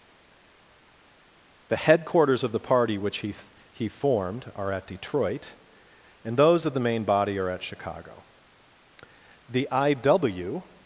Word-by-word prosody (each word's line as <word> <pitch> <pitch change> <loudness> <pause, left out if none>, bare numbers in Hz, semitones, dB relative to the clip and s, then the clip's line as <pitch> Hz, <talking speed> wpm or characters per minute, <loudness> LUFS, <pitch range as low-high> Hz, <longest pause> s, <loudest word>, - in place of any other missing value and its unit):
The - - +1
headquarters 155 -5 +4
of 125 -3 -2
the 110 - -2
party 120 -5 +2
which 100 +1 -4
he 105 -2 -7 0.4
he 110 - -6
formed 115 -2 -2
are 100 -1 -5
at 95 - -6
Detroit, - - -4 0.7
and 115 +1 -5
those 165 +3 +6
of 155 - -1
the 135 - -1
main 115 -2 -1
body 100 -1 +1
are 95 -1 -2
at 90 0 -6
Chicago. - - -11 1.2
The 130 +3 -1
I 140 +3 +3
W 120 - +1
115 Hz, 135 wpm, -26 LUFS, 100-140 Hz, 1.2 s, those